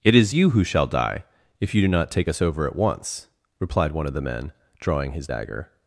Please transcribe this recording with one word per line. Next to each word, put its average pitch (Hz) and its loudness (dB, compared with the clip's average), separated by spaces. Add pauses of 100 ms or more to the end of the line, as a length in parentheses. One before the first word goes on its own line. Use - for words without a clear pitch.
"It 110 6
is 113 6
you 175 4
who 110 4
shall 76 2
die, 60 -4 (360)
if - -4
you 104 4
do 95 4
not 85 0
take 85 -2
us 82 -2
over 78 0
at - -6
once," - -4 (320)
replied 85 -2
one 78 -4
of 69 -6
the 71 -4
men, 65 -8 (280)
drawing 71 -4
his 69 -10
dagger. 55 -10 (140)